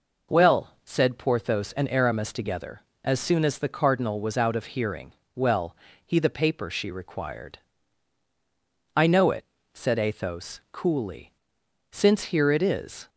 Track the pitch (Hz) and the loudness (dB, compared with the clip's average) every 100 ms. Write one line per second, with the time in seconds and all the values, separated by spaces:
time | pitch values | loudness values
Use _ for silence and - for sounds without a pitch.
0 | _ _ _ 156 175 120 - _ - - | _ _ _ 6 6 4 -2 _ -8 2
1 | 131 123 - 120 - 107 101 - 139 131 | 2 2 0 0 0 -2 -2 -4 -2 2
2 | 123 110 107 - 101 87 71 - _ _ | 2 0 -4 -6 -4 -6 -8 -16 _ _
3 | 131 135 - 170 151 - 143 - 143 127 | -4 -2 2 2 2 -2 -6 0 0 2
4 | 117 104 110 113 117 113 - 131 113 78 | -2 -2 -4 0 0 -2 -6 -4 -4 -6
5 | 65 _ _ - 127 104 85 _ - _ | -12 _ _ -2 2 2 -2 _ -20 _
6 | _ 165 151 - 156 - 85 - 104 92 | _ 0 0 0 -2 -2 -8 -8 -8 -10
7 | - - 78 57 73 - _ _ _ _ | -10 -10 -8 -10 -14 -18 _ _ _ _
8 | _ _ _ _ _ _ _ _ _ - | _ _ _ _ _ _ _ _ _ 2
9 | 165 180 175 110 _ _ _ - - 117 | 4 4 4 0 _ _ _ -6 -2 0
10 | 110 - 92 87 - - _ - 180 147 | 0 -2 -8 -8 -12 -18 _ -4 -2 -2
11 | 104 78 - _ _ _ _ _ _ - | -4 -10 -18 _ _ _ _ _ _ 2
12 | 202 208 - 165 143 151 190 113 - - | 2 2 0 2 2 2 0 -2 -6 -16
13 | - | -20